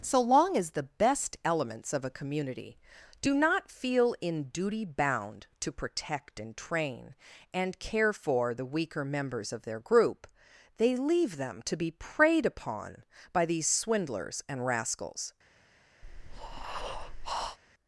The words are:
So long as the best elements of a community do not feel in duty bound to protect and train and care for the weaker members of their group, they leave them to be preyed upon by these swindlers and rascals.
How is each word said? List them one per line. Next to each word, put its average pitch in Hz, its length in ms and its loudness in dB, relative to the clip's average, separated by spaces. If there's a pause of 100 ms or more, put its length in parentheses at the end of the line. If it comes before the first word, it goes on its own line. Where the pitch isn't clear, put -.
So - 160 2
long 269 380 6
as 175 140 0
the 139 180 -4
best - 560 2
elements 131 480 0
of 135 100 0
a 131 60 -4
community 135 720 -6 (420)
do 277 140 4
not 311 340 4
feel 247 500 2
in 160 260 -2
duty 202 380 -4
bound 123 640 -2 (140)
to - 120 -4
protect - 680 -8
and 110 180 -10
train 135 560 -4 (400)
and 185 240 -2
care 220 340 2
for 123 440 0
the 131 100 -4
weaker 151 400 -2
members 135 480 -2
of 113 80 -8
their 113 180 -6
group, 190 480 4 (520)
they 247 180 2
leave 285 400 2
them 127 280 -6
to - 120 -4
be 165 160 -4
preyed 311 540 4
upon 104 580 -6 (300)
by 170 120 4
these 160 220 -2
swindlers 156 800 -2
and 127 180 -4
rascals. - 680 -4 (2500)